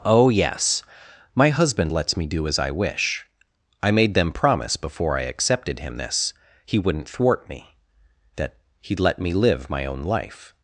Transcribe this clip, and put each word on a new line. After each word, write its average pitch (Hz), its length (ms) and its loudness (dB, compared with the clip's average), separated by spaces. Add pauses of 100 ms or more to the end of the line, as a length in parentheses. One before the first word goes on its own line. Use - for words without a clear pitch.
"Oh, 117 260 6
yes. - 540 0 (520)
My 143 140 6
husband 139 440 0
lets 78 260 -2
me 85 80 -2
do 78 220 -2
as 76 120 -2
I 69 120 -2
wish. - 560 -4 (560)
I 101 80 2
made 107 240 4
them 85 160 2
promise 80 460 0
before 76 400 -4
I 65 60 -4
accepted 69 560 -4
him 64 180 -8
this - 360 -6 (320)
he 113 140 0
wouldn't 82 300 -2
thwart - 400 0
me; - 280 -14 (580)
that - 200 -6 (260)
he'd - 180 -6
let 90 200 2
me 87 140 -2
live 90 360 2
my 69 160 -4
own 67 180 -8
life." - 500 -6 (100)